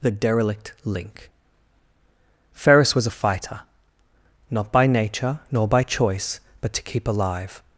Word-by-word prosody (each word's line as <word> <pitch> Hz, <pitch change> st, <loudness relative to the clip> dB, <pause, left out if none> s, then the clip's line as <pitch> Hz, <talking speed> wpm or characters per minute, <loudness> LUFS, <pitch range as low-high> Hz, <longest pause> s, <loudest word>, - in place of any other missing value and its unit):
The 125 Hz, -, +3 dB
Derelict 110 Hz, -1 st, -1 dB
Link 105 Hz, +1 st, -8 dB, 1.2 s
Ferris 145 Hz, -2 st, +6 dB
was 125 Hz, -2 st, +2 dB
a 115 Hz, -, -2 dB
fighter. 100 Hz, -4 st, -3 dB, 0.9 s
Not 105 Hz, -2 st, -4 dB
by 130 Hz, 0 st, +6 dB
nature, 125 Hz, +4 st, -1 dB
nor 110 Hz, -5 st, +1 dB
by 125 Hz, +4 st, +4 dB
choice, 100 Hz, -6 st, -2 dB, 0.2 s
but -, -, -4 dB
to -, -, -2 dB
keep -, -, -6 dB
alive. 95 Hz, -4 st, -4 dB
110 Hz, 130 wpm, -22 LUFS, 105-125 Hz, 1.2 s, Ferris